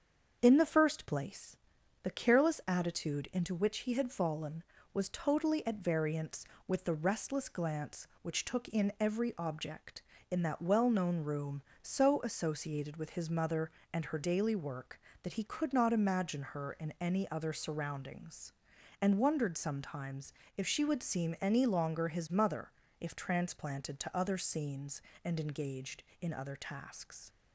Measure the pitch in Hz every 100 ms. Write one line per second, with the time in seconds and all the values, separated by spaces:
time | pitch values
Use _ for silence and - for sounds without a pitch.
0 | _ _ _ _ 240 285 330 311 311 -
1 | - 143 135 - - - _ _ _ _
2 | 190 - - 247 311 - - 180 170 -
3 | 160 143 143 185 175 175 208 - - 240
4 | 254 - 170 156 151 160 - - - 196
5 | 196 - - 302 311 311 233 208 175 160
6 | 156 160 156 - - - - 180 - 156
7 | 175 220 - 277 - - 165 151 147 -
8 | - _ 170 - - 247 - 214 202 -
9 | 214 214 240 - 170 156 - 156 - -
10 | _ - _ 180 170 - 175 208 247 214
11 | 175 175 147 147 143 143 - - - -
12 | 269 285 220 - 160 151 - 151 147 156
13 | 156 - 160 165 160 160 160 - _ 165
14 | - 156 165 180 220 214 143 127 - -
15 | - - 175 - 208 - 294 262 233 226
16 | 202 185 175 143 139 143 139 - 156 -
17 | 175 185 190 156 160 151 - 151 147 139
18 | 135 135 165 - - _ _ - - -
19 | 202 202 269 311 214 165 160 139 139 156
20 | 135 135 - - - - 185 - 294 285
21 | - 180 165 170 196 233 262 185 160 160
22 | 165 165 156 180 214 139 - _ _ _
23 | 165 - - 175 180 - 147 139 - 139
24 | - 175 185 190 - 160 147 139 143 -
25 | - - 175 165 151 147 143 135 131 -
26 | - - 170 143 135 139 - 139 - -
27 | - - - _ _